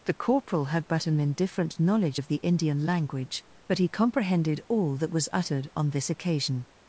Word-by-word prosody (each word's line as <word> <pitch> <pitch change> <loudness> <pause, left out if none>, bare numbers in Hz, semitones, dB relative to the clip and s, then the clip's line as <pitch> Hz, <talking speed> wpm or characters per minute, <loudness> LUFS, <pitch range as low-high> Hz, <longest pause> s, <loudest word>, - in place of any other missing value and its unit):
The - - +1
corporal 235 - +1
had 160 +2 -2
but 165 +1 0
an 155 -2 +2
indifferent 170 +5 -1
knowledge 170 -5 +3
of 140 -1 -5
the 150 - 0
Indian 155 -3 +1
language, 150 -6 -2 0.2
but 185 -1 +1
he 180 -1 +3
comprehended 185 - +1
all 195 -12 +1
that 155 +3 -2
was 160 -3 +1
uttered 145 -5 -1
on 155 -1 +1
this 140 0 -2
occasion. 145 -7 -1
160 Hz, 185 wpm, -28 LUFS, 145-180 Hz, 0.2 s, knowledge